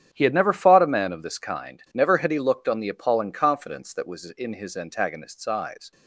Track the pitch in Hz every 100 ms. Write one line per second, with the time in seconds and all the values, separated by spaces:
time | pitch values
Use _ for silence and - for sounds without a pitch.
0 | _ - 139 151 196 196 185 185 165 120
1 | 95 85 80 - - 78 64 65 _ 120
2 | 151 180 160 151 131 127 - 110 104 95
3 | - 113 104 - 147 143 - - - -
4 | - 85 85 - 123 98 98 92 85 -
5 | 92 78 73 - - 110 82 - - _